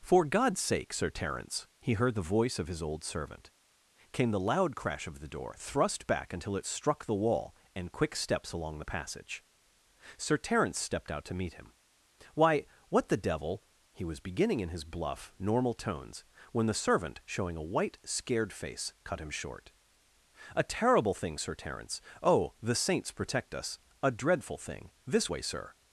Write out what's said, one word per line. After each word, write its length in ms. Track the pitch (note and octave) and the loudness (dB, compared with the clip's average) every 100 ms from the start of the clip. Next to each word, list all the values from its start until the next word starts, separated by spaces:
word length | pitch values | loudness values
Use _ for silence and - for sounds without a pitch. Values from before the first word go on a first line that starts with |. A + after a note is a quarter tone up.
For 240 | - F3+ | 8 6
God's 340 | D3+ G3 B3+ F3+ | 8 4 4 2
sake, 340 | - E2+ - | 0 0 0
Sir 160 | - E2 | -2 -2
Terence!" 580 | - D#2+ B1 - - - _ | 0 -4 -4 -6 -8 -10 _
he 140 | - | 0
heard 220 | G#2+ B2 | 2 2
the 140 | A2 D#2+ | 2 2
voice 300 | G#2+ A#2+ - | 4 4 0
of 80 | E2+ | -4
his 140 | E2 | -2
old 220 | D#2+ D#2 | -4 -4
servant. 480 | - E2+ C#2+ - - _ _ _ _ _ - | -4 -6 -6 -10 -18 _ _ _ _ _ -8
Came 200 | - A#2+ | 0 2
the 140 | G2+ | 4
loud 300 | F#2+ D#3+ F3+ | 2 4 2
crash 320 | A#2+ F#2+ D2+ - | 0 -4 -4 -8
of 120 | C#2 | -10
the 80 | D2 | -10
door 260 | C#2+ A#1+ A1 | -8 -8 -10
thrust 480 | - C#3 G3 - | -4 2 2 0
back 280 | - G2 - | 0 -2 0
until 240 | F#2 G#2 G2 | -6 -2 -2
it 80 | |
struck 400 | - - D3 D3 | -2 -2 0 0
the 100 | - | 0
wall 400 | G2+ A2+ F#2 - - _ | 2 2 2 -2 -14 _
and 180 | F#2 F2+ | -8 -8
quick 220 | - D3+ | 0 0
steps 360 | - - F2 - | 0 0 0 0
along 280 | F2 D#2+ D#2 | -6 -4 -6
the 120 | D2 | -6
passage. 540 | E2+ C#2+ - - - _ _ _ _ _ _ - - | -6 -6 -12 -10 -12 _ _ _ _ _ _ -20 -10
Sir 200 | - D3+ | 0 0
Terence 420 | - A#3 B2 - | 4 2 4 0
stepped 320 | - E2+ - | -2 -4 -2
out 120 | D2+ | -6
to 120 | - F2+ | -4 -4
meet 160 | F2+ | -4
him. 180 | - - _ _ _ _ _ - | -6 -20 _ _ _ _ _ -10
"Why, 320 | - D#3+ D3 - - _ | 4 4 4 -2 -20 _
what 180 | G#3 - | 0 4
the 100 | C3+ | 2
devil" 460 | G2 D#2 D#2 G2+ _ _ _ | 2 0 -2 -4 _ _ _
he 100 | - | -8
was 160 | E2 D#2+ | -6 -6
beginning 400 | F#2+ F#2 A3 D#3 | -6 0 2 2
in 100 | F2 | -2
his 140 | E2+ | -4
bluff, 520 | D#2 F2 D2+ C2+ - - | -6 -4 -4 -4 -10 -4
normal 380 | F#2+ A#2 B2+ | 2 4 2
tones, 500 | A2+ A2 D#2 A#1+ - - - - | 0 -4 -4 -8 -16 -18 -20 -2
when 140 | A#2 | 2
the 160 | A2+ G#2 | 2 2
servant, 400 | - A3 E2 - | 2 2 2 -8
showing 320 | - - F2+ | -8 -4 -4
a 80 | E2 | -4
white, 360 | D#2 A#2+ G3+ - | -2 -2 -2 -6
scared 480 | - - - A#2 G#2+ | -6 -6 0 0 0
face, 440 | - D2 A#1 - _ | -4 -10 -8 -10 _
cut 180 | - - | -8 -6
him 80 | D2+ | -6
short. 420 | - - G1+ - _ _ _ _ _ _ - - | -6 -8 -10 -16 _ _ _ _ _ _ -20 -4
"A 80 | - | -2
terrible 500 | D3+ - A#3 A#3 G#2+ | -2 2 4 6 4
thing, 240 | F2+ F2+ D2+ | 0 -4 -4
Sir 160 | - | -6
Terence! 480 | - D#2 B1 A1 - - - | -6 -8 -8 -8 -10 -10 0
Oh, 320 | - D3 E2+ _ | 4 4 2 _
the 140 | A2 | 0
saints 380 | A#2+ - E3 - | 0 2 0 -2
protect 420 | - G2 B2+ - | -6 -2 -2 -2
us, 240 | C2+ - - _ _ | -8 -8 -10 _ _
a 80 | C#3 | 0
dreadful 480 | A2 C3+ F3 - - | 2 2 2 0 -8
thing! 340 | - B1 - _ | -8 -10 -12 _
This 240 | - G#3 - | 0 0 2
way, 140 | D2 | -2
sir! 340 | - C#2 G1+ - _ | -2 -6 -8 -16 _